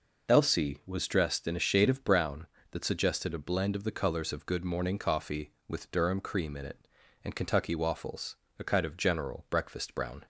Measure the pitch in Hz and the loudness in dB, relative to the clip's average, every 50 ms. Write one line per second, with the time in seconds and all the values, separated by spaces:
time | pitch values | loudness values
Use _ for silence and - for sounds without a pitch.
0 | _ _ _ _ _ - 117 143 143 - - 90 76 71 69 - _ - 92 87 | _ _ _ _ _ 6 6 6 6 6 2 2 0 -2 -4 -8 _ -6 -6 -6
1 | - - - 95 87 82 - - - 92 85 87 - - - 98 101 123 131 131 | -4 2 4 4 4 4 0 -4 -2 -2 -2 -2 0 2 6 6 6 6 4 0
2 | - - 98 87 80 76 69 76 85 _ _ _ _ _ - - - - 101 85 | 2 4 4 4 4 0 -4 -8 -12 _ _ _ _ _ -8 -6 -2 -2 -2 2
3 | - 90 85 - - 90 78 80 76 - 90 92 95 101 101 101 101 107 - - | 2 2 2 0 -4 -4 -4 -4 -4 -2 0 0 0 0 0 -2 -4 -4 -4 0
4 | - 90 80 82 78 - - 82 - - 90 87 87 90 87 87 90 90 95 101 | 0 0 0 0 -2 -4 -6 -8 -2 -2 -2 -2 0 -2 -2 0 0 0 -2 0
5 | - 92 78 76 - - 76 76 73 - _ _ _ - 85 80 - _ - 90 | 0 0 0 0 -2 -4 -6 -6 -6 -8 _ _ _ -8 -8 -8 -8 _ 0 0
6 | 85 87 95 98 - - - 98 82 76 71 71 69 69 - _ _ _ _ _ | 2 2 0 -2 -4 -4 -4 -2 -2 -2 -6 -6 -8 -8 -10 _ _ _ _ _
7 | _ _ _ _ - 90 - - 92 - - 98 - - 85 78 80 82 78 - | _ _ _ _ -8 -8 -6 -4 -2 2 2 0 2 2 -2 0 0 0 0 -2
8 | - - - - - - - _ _ _ _ - 104 - - 95 85 80 80 - | -6 -10 -8 -8 -12 -12 -14 _ _ _ _ -12 -4 0 0 0 0 0 -6 0
9 | - 92 85 80 71 67 - - - _ - 82 - - - - - - _ 65 | 0 2 2 2 -2 -4 -6 -10 -6 _ 0 0 0 -2 -8 -10 -10 -6 _ -6
10 | 64 58 64 65 - | -6 -6 -8 -12 -14